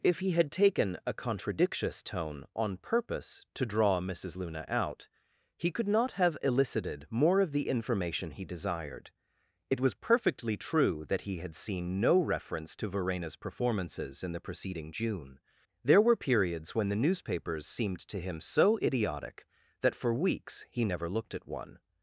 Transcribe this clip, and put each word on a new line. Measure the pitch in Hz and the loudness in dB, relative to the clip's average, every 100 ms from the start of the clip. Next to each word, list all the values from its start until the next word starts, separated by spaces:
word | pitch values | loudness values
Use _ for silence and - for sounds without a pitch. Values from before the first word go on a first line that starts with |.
If | - 170 | 2 2
he | 185 | 0
had | 170 147 | 2 2
taken | - 196 196 104 87 | 4 4 4 0 0
a | - | -6
contradictious | 110 123 104 - 90 180 - 95 - | -4 -4 -2 -2 2 2 2 -2 -4
tone | - 98 78 73 - | -6 -4 -4 -6 -8
on | - 110 92 | -2 -2 -2
purpose | - 233 - 78 - - - | -2 -2 0 -6 -4 -10 -12
to | - 120 | -6 -2
draw | 104 107 92 | 4 4 4
Missus | 92 90 92 | 0 -4 -6
Luna | 87 87 80 - | -6 -6 -6 -2
out, | 120 82 73 - _ _ _ _ _ | -2 -2 -4 -16 _ _ _ _ _
he | 170 | -4
could | 156 202 | -2 0
not | 214 240 | 0 0
have | - 180 156 | 2 2 2
elicited | - 123 135 117 87 76 - | 2 2 2 0 -2 -8 -6
more | 113 156 190 | 2 4 4
of | 185 | 2
the | 143 - | 0 0
information | 127 113 107 87 82 85 | -2 0 0 0 -2 -6
he | 73 | -6
desired. | 85 87 95 85 76 65 - _ _ _ _ _ _ | -6 -4 -2 -4 -6 -10 -14 _ _ _ _ _ _
It | 131 | 2
was | 127 - | 2 0
perfectly | - 240 185 135 117 104 | 2 4 4 -2 -4 -2
true | - 160 120 78 76 | 0 4 4 2 -2
that | 95 | -2
he | 104 90 | -2 -4
had | 85 | -4
seen | 78 - 92 87 95 | -4 -2 -2 0 2
no | 120 185 | 4 4
reference | 131 80 - 82 78 - | 2 -2 -2 -6 -4 -6
to | 104 | -4
Verena's | 98 92 92 82 | -2 -2 -2 -4
performances | - 101 - 123 107 87 - 69 69 | -6 -10 -2 0 0 -2 -4 -6 -4
in | 90 | -4
the | 85 | -4
preceding | - 85 95 85 78 | -6 -6 -6 -6 -8
June; | - 113 98 67 65 _ _ _ _ | -4 -2 -4 -8 -16 _ _ _ _
there | 120 180 | 4 6
were | 220 | 6
periods | 233 - 117 90 82 78 113 | 2 2 2 2 0 -2 0
when | 101 | 2
the | 104 | 2
newspapers | 143 190 - 87 - 80 - | 2 0 -2 -4 -2 -4 -4
seemed | - 104 90 - | -2 -2 -2 -6
to | 98 | -6
him | 90 82 | -4 -4
so | - 147 190 226 | 0 4 4 4
idiotic | 131 131 98 73 65 - _ _ _ _ | 0 2 0 -2 -8 -14 _ _ _ _
that | 131 - | -2 0
for | 120 | 0
weeks | 117 185 113 - - - | 2 0 -2 -4 -10 -6
he | - | -2
never | 110 87 85 | 0 0 -2
looked | 101 - | -2 -4
at | 90 | -10
one. | - 69 53 - _ _ | -6 -8 -8 -16 _ _